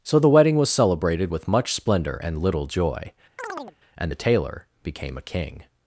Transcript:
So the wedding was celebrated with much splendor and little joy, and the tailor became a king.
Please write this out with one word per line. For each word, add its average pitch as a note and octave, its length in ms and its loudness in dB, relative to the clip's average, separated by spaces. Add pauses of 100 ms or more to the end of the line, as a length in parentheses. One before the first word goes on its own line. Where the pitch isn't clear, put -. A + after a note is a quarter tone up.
So - 140 2
the D3+ 120 6
wedding D#3 260 8
was C#3+ 140 2
celebrated F2 640 2
with F#2 180 -6
much A2+ 260 0
splendor E2+ 480 -2
and D#2+ 180 -6
little D#2 280 -2
joy, D#2+ 460 -4 (840)
and E2+ 140 -6
the - 60 -6
tailor G2 520 -2 (160)
became C2+ 360 -10
a C2 40 -14
king. D2+ 420 -8 (220)